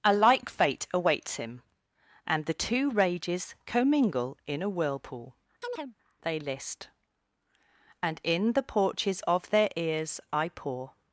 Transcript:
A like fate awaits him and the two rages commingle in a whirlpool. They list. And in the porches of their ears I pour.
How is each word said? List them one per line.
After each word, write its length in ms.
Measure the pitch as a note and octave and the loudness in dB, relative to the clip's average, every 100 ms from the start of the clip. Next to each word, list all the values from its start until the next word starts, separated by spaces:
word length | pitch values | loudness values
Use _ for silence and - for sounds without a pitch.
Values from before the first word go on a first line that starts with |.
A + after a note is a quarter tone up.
A 120 | G#3 | 4
like 340 | G#3 G#3+ C4 - | 6 6 6 0
fate 380 | - E3 - - | 0 0 0 -2
awaits 440 | F3+ E3+ D3+ - | 2 2 2 -2
him 260 | - A2+ B2 _ _ _ _ _ - | -8 -8 -12 _ _ _ _ _ -14
and 200 | - D#3+ | -2 -2
the 80 | D3+ | -2
two 360 | D#3+ - B3 C#4 | -4 -2 0 2
rages 640 | G#3+ F#3 F3 - F3+ - - - | 2 2 0 -2 -4 -6 -16 -2
commingle 720 | A#3+ C4+ D4 A#3 C3 B2 - - | 2 4 4 4 2 -4 -6 -8
in 140 | C#3+ | -4
a 80 | G3+ | -4
whirlpool. 640 | F3+ D3+ C#3 - B2 A#2+ _ _ _ B4 A#4+ C#4 A3 _ _ | -2 -2 -2 -8 -14 -14 _ _ _ -8 -8 -10 -14 _ _
They 180 | E3 D#3 | -6 -4
list. 500 | C#3+ C3+ - - - _ _ _ _ _ _ _ _ _ _ _ | -6 -8 -10 -12 -16 _ _ _ _ _ _ _ _ _ _ _
And 180 | E3+ D#3+ | -6 -4
in 280 | - E3+ A3 | -2 2 2
the 120 | A#3+ | 0
porches 580 | - G#3+ F#3+ - G3+ F#3 | 0 2 2 0 -4 -2
of 280 | - F3+ - | 0 0 2
their 200 | G#3+ G#3+ - | 2 2 0
ears 440 | E3 D#3 D#3+ - _ | -2 -2 -4 -10 _
I 160 | D3+ E3+ | -2 -2
pour. 440 | - C#3+ B2+ B2+ _ _ | -6 -8 -8 -10 _ _